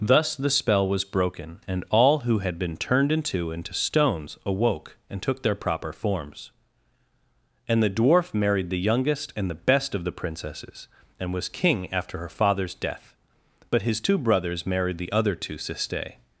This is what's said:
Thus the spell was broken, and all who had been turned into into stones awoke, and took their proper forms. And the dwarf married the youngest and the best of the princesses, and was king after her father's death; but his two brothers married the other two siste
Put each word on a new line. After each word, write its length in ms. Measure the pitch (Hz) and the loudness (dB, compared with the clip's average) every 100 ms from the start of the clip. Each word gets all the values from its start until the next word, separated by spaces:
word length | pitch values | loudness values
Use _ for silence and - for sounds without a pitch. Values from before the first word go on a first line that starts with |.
Thus 300 | 107 135 156 | 6 4 4
the 160 | - 139 | -2 0
spell 380 | - - 101 98 | 0 2 2 2
was 160 | 98 | 0
broken, 560 | - 95 90 - 80 85 - | 0 0 0 -2 -12 -12 -4
and 180 | 92 - | -4 2
all 280 | 110 131 151 | 4 6 4
who 200 | 120 110 | 0 0
had 180 | 95 85 | 0 -2
been 180 | 90 | -4
turned 360 | 80 - 131 143 | -4 0 2 2
into 400 | 156 151 90 82 | 0 0 -2 -2
into 200 | 82 - | -4 -6
stones 640 | - - 156 147 85 73 - | -4 0 2 2 0 -6 -8
awoke, 540 | - 95 117 80 - - _ | -4 2 2 0 -8 -20 _
and 100 | 98 | -4
took 220 | - 131 | -4 0
their 100 | 110 | 0
proper 400 | 101 95 82 80 | 0 -2 -2 -4
forms. 560 | - 107 92 73 - - _ _ _ _ _ _ _ _ _ _ _ - | -4 -2 -2 -4 -12 -20 _ _ _ _ _ _ _ _ _ _ _ 0
And 160 | 113 | 2
the 60 | 107 | 2
dwarf 440 | 98 120 175 170 | 4 4 4 2
married 380 | 107 104 101 90 | 0 2 2 0
the 80 | 92 | 0
youngest 520 | 95 120 131 147 - | 2 2 0 -2 -6
and 120 | - 95 | -4 -4
the 80 | |
best 380 | 80 - 135 - | 0 2 2 0
of 100 | 95 | -4
the 80 | 87 | -4
princesses, 760 | - 85 80 76 76 - - - _ _ _ | -4 -6 -6 -10 -10 -14 -16 -20 _ _ _
and 160 | 92 | -4
was 140 | 90 - | -4 -6
king 440 | - 180 110 92 | -2 0 0 -2
after 240 | 92 - 82 | -4 -4 -8
her 120 | 85 | -8
father's 440 | - 101 98 92 | 0 2 2 -2
death; 420 | - 85 - - _ _ _ _ _ _ | -4 -6 -6 -14 _ _ _ _ _ _
but 140 | 117 | 0
his 180 | 110 110 | 0 -2
two 160 | - 196 | 0 0
brothers 480 | 117 98 87 87 | 4 2 2 -4
married 320 | 95 92 92 85 | -2 0 0 -2
the 140 | 87 | 0
other 240 | 107 107 | 0 2
two 240 | 85 - 78 | -2 -6 -8
siste 560 | - 80 - 85 80 - _ _ | -8 -8 -6 -6 -6 -14 _ _